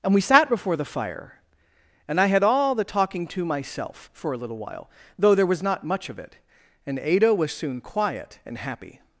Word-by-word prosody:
And 190 - +2
we 200 - +6
sat 275 +8 +7
before 195 -7 0
the 150 -2 -5
fire, - - -8 0.7
and 150 +4 -1
I 190 - +7
had 195 0 +3
all 265 +6 +4
the 220 -4 -1
talking 190 -3 -2
to 180 0 -5
myself 145 -4 -7
for - - -6
a - - -5
little 120 -2 -9
while 105 - -12 0.3
(though 205 +1 +6
there 195 0 +4
was 185 -1 0
not 195 -2 -2
much 190 +4 -4
of - - -12
it); - - -16 0.5
and 135 -1 -4
Ada 195 +11 +4
was 155 -6 -1
soon 130 -5 -6
quiet 210 - -4
and - - -12
happy. - - -10
190 Hz, 210 wpm, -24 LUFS, 155-205 Hz, 0.7 s, sat